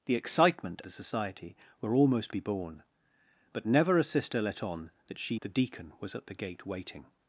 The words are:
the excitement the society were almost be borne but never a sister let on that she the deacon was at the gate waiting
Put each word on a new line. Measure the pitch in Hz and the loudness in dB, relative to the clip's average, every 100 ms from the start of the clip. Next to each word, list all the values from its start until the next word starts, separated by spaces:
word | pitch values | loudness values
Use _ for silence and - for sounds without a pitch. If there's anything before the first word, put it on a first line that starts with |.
the | - | 0
excitement | 120 - - 175 170 92 87 | -2 0 6 6 4 -8 -8
the | 95 | -12
society | - 104 117 101 - 85 - - _ | -12 -4 -2 -4 -6 -14 -16 -20 _
were | 107 | 2
almost | 120 143 120 104 | 6 6 4 0
be | 101 | -4
borne | 104 98 85 80 _ _ _ _ _ _ _ | -2 -4 -4 -10 _ _ _ _ _ _ _
but | - 110 | -6 4
never | 135 160 175 | 4 6 4
a | |
sister | 147 143 - 120 | 4 0 0 -2
let | 107 - | -2 -4
on | 104 85 80 _ _ | -6 -6 -10 _ _
that | 92 | -10
she | - 113 | -6 -6
the | 101 | -2
deacon | 107 127 - 82 - | 0 0 -4 -16 -12
was | 98 | -10
at | - - | -10 -12
the | |
gate | 98 95 90 | -10 -8 -8
waiting | 98 92 90 73 65 _ | -8 -8 -8 -14 -20 _